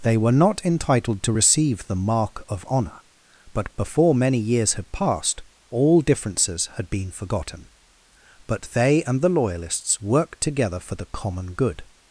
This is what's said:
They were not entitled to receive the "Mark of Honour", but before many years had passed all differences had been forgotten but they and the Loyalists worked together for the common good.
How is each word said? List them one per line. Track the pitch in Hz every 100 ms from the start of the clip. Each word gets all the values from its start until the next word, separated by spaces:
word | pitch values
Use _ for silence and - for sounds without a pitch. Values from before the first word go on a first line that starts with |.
They | 113 113
were | 113
not | 131 190 208
entitled | 180 170 - 127 - 98
to | -
receive | 110 - - 156 107 -
the |
"Mark | 92 98 113 107 - -
of | 92
Honour", | - 131 92 - _ _ _ _ -
but | 113 101 -
before | - - 170
many | 131 131 127
years | 107 120 107
had | - -
passed | - 196 87 - - - _ _
all | 117 147 170
differences | 143 135 110 87 - 85 - -
had | 95
been | 101 95
forgotten | - 95 104 - - - _ _ _ _ _ _ - -
but | 113 -
they | 120 127 151
and | 123 131
the | 180
Loyalists | 170 113 85 85 - - -
worked | 104 135 170 -
together | - 139 107 90
for | -
the | - 90
common | - 104 90 92
good. | 90 123 78 - _ _